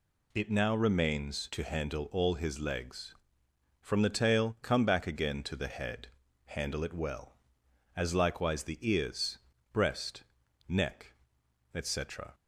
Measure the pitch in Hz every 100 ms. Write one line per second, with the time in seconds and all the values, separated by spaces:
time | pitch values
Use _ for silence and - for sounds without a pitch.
0 | _ _ _ 107 104 104 107 110 110 92
1 | 78 76 71 71 - - 78 80 73 78
2 | 73 95 90 80 80 71 73 64 64 -
3 | - - _ _ _ _ _ _ - 104
4 | 104 - 113 110 113 113 - 123 107 90
5 | 95 76 78 71 71 69 69 - 64 58
6 | - _ _ _ _ - 71 76 85 85
7 | 78 64 - _ _ _ _ _ _ -
8 | 87 90 87 - 82 78 - 78 117 95
9 | 65 - - - _ _ _ 107 90 -
10 | - - _ _ _ _ - 92 76 -
11 | - _ _ _ _ _ _ 87 - -
12 | 73 - - -